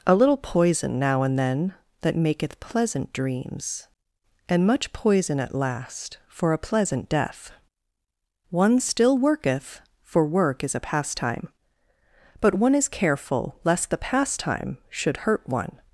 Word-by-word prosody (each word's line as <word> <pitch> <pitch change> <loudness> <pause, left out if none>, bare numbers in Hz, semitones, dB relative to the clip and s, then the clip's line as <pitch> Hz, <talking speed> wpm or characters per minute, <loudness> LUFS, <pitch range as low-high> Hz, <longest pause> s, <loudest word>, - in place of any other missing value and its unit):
A 185 - +8
little 270 +7 +6
poison 175 - +1
now 135 0 +2
and 135 0 +1
then: 135 +8 -1 0.3
that 165 0 0
maketh 155 -2 -1
pleasant 230 - -2
dreams. 135 +4 -5 0.6
And 175 0 +3
much 245 +7 +2
poison 190 - +2
at 125 - -5
last 130 -1 -5
for 165 -3 -1
a - - +1
pleasant 180 - -1
death. - - -3 1.0
One 205 +8 +4
still 255 +1 +4
worketh, 260 - 0 0.2
for 165 -3 +2
work 150 -5 +1
is 140 - -1
a - - -3
pastime. 150 -1 -3 0.9
But 210 -4 +5
one 245 +8 +4
is 285 -1 +4
careful 155 - -2
lest 170 +3 +2
the 165 - -1
pastime 275 +2 -2
should - - -3
hurt - - +1
one. - - -5
170 Hz, 140 wpm, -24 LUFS, 140-220 Hz, 1.0 s, A